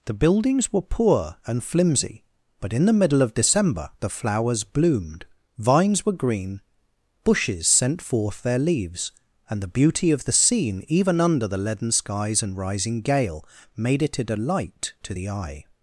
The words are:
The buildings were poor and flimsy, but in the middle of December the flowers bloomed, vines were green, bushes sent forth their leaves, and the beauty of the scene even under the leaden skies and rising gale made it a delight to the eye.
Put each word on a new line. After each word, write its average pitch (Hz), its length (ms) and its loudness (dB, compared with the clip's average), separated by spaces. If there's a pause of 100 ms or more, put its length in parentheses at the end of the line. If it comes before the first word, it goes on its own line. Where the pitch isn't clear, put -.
The 113 100 -6
buildings 214 580 2
were 196 80 2
poor 165 540 0 (100)
and 120 160 -2
flimsy, 147 600 0 (340)
but 101 140 -6
in 135 140 2
the 220 120 4
middle 143 220 4
of 123 140 2
December 117 560 0 (100)
the 104 80 -4
flowers 113 560 -2
bloomed, 107 640 0 (320)
vines 156 480 4
were 208 80 0
green, 98 480 -4 (600)
bushes 98 460 0
sent 139 320 2
forth 107 420 -4
their 123 160 0
leaves, 120 540 -4 (380)
and 104 120 -4
the 95 60 -8
beauty 156 420 2
of 147 140 0
the 123 80 -2
scene 113 560 0
even 175 320 2
under 165 260 4
the 98 120 -2
leaden 107 340 -2
skies 104 500 -2
and 95 140 -6
rising 101 460 -4
gale 110 440 -2 (300)
made 127 260 0
it - 160 -2
a 127 60 -4
delight 113 800 -4
to - 120 -12
the 92 160 -8
eye. 78 360 -10 (180)